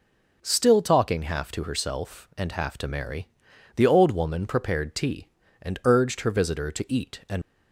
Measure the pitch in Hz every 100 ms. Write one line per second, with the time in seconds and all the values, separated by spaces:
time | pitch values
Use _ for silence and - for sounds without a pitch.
0 | _ _ _ _ - - 240 214 175 156
1 | 113 82 78 76 69 - 73 71 - 67
2 | 87 - - - 87 90 82 - 73 71
3 | 64 80 - _ _ - _ - 120 170
4 | 180 92 80 82 101 127 - 80 78 -
5 | 143 - - _ _ _ 90 95 127 123
6 | 127 - 117 104 85 80 73 - - 127
7 | - - - 95 - _ _